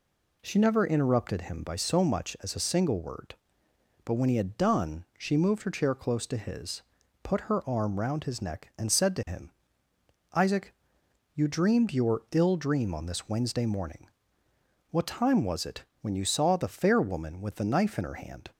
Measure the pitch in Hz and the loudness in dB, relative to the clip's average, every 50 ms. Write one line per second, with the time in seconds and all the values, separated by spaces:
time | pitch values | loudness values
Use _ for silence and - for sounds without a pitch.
0 | _ _ _ _ _ _ _ _ - - - 196 214 226 220 226 202 - 156 147 | _ _ _ _ _ _ _ _ -16 0 2 4 4 4 4 2 2 4 4 4
1 | 139 127 123 120 - - 107 87 - - 80 80 80 82 82 92 - - - 175 | 4 4 4 4 2 0 -4 -4 -4 -6 -8 -8 -6 -6 -6 -4 -2 0 2 2
2 | 185 160 107 87 - - - - - 101 - 98 - - - 175 185 160 113 87 | 4 4 2 0 -4 -6 -12 -10 -10 -10 -6 -4 -4 0 0 2 2 2 0 -2
3 | 80 69 65 - - _ - _ _ _ _ _ _ _ _ _ _ _ _ _ | -4 -8 -10 -10 -14 _ -20 _ _ _ _ _ _ _ _ _ _ _ _ _
4 | _ - 117 117 131 127 123 113 101 92 101 - 175 220 226 151 87 78 78 85 | _ -2 0 2 2 2 2 2 0 -2 -2 0 0 2 2 2 0 -2 -6 -10
5 | 92 _ _ _ - - 147 151 170 196 214 208 - 196 - - 156 139 131 - | -12 _ _ _ -4 0 2 2 2 2 0 -2 -4 -8 -4 0 0 0 0 -2
6 | - 127 120 117 - - - 113 - 95 80 - - - - - _ _ _ _ | -2 -2 -2 -2 -2 -4 -6 -6 -6 -8 -10 -8 -10 -10 -12 -12 _ _ _ _
7 | _ _ _ _ _ - 190 202 - - 214 196 - 135 123 113 107 107 98 95 | _ _ _ _ _ -4 -4 -4 -2 -2 -4 -2 -2 -2 -2 0 0 0 0 -2
8 | 110 127 147 156 151 147 123 113 104 87 76 - - - _ - 113 110 - - | -2 -2 -2 -4 -4 -6 -6 -4 -6 -6 -6 -8 -12 -18 _ -6 -2 0 2 2
9 | 185 196 185 - 107 - 90 78 - 80 _ _ _ _ _ _ _ _ _ _ | 2 0 0 -2 -4 -6 -6 -8 -10 -16 _ _ _ _ _ _ _ _ _ _
10 | _ _ _ _ _ _ - 165 190 190 202 196 - - _ _ _ _ _ _ | _ _ _ _ _ _ 0 2 2 4 2 -2 -4 -8 _ _ _ _ _ _
11 | _ _ _ _ _ _ _ 147 151 147 147 160 170 208 226 240 233 202 143 127 | _ _ _ _ _ _ _ 0 0 0 2 2 4 4 6 4 4 4 2 2
12 | 120 113 113 - _ _ - 160 170 180 190 165 143 139 151 139 120 98 85 76 | 4 4 2 0 _ _ 2 4 4 4 4 2 0 0 0 2 0 0 -2 -4
13 | 80 87 87 - - - 107 113 123 117 - 123 120 113 104 98 90 80 - - | -4 -4 -6 -6 -4 -2 -2 0 0 0 0 0 0 0 0 -2 -4 -6 -10 -14
14 | - _ _ _ _ _ _ _ _ _ _ _ _ _ _ _ _ _ - 165 | -18 _ _ _ _ _ _ _ _ _ _ _ _ _ _ _ _ _ -2 -2
15 | 170 - - - 233 262 277 208 117 92 82 78 - 71 - - - _ _ _ | 0 -2 -2 0 2 4 4 4 4 2 0 -2 -4 -6 -8 -12 -16 _ _ _
16 | - 110 98 95 98 - - - 147 170 185 180 127 - - - - 190 233 240 | -4 -4 -2 -2 -2 -2 0 2 4 2 4 2 0 -6 -4 0 2 4 4 4
17 | 151 95 95 78 80 78 80 90 98 107 - - 104 104 123 165 214 104 - - | 2 0 -2 -4 -4 -8 -8 -6 -8 -8 -4 -2 0 2 2 2 2 2 0 -4
18 | 92 69 64 - - - 67 - - - _ | -4 -4 -6 -10 -12 -14 -14 -14 -16 -18 _